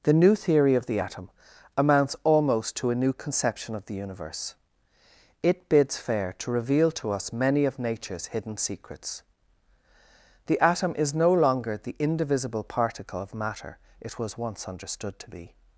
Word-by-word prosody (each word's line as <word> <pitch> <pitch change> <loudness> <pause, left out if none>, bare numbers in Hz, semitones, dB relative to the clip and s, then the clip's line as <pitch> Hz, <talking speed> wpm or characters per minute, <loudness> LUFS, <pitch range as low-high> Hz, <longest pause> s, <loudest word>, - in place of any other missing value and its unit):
The 150 - +5
new 180 +7 +8
theory 150 -9 +4
of 125 -1 +1
the 110 -4 -1
atom - - -6 0.5
amounts 140 0 +4
almost 150 -8 +3
to 125 - 0
a 120 - +1
new 130 +2 +2
conception 125 -5 -2
of 105 -1 -9
the 105 - -8
universe. 95 -5 -8 0.9
It 180 +2 +1
bids 145 -3 +5
fair 100 -6 -3
to 125 - -5
reveal 140 +7 +3
to 110 -9 -5
us 100 +3 -4
many 135 +4 +3
of 135 - -2
nature's 115 -7 -5
hidden 110 -1 -7
secrets. - - -5 1.2
The - - +2
atom 175 +1 +3
is 150 -1 0
no 165 +3 +5
longer 130 -10 +3
the 105 - -10
indivisible 140 -7 -1
particle 115 -7 -3
of 100 +3 -11
matter 110 -1 -7 0.2
it - - -11
was 110 -4 -6
once 115 -4 -7
understood 100 +2 -8
to - - -14
be. 85 -1 -16
125 Hz, 165 wpm, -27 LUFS, 105-150 Hz, 1.2 s, new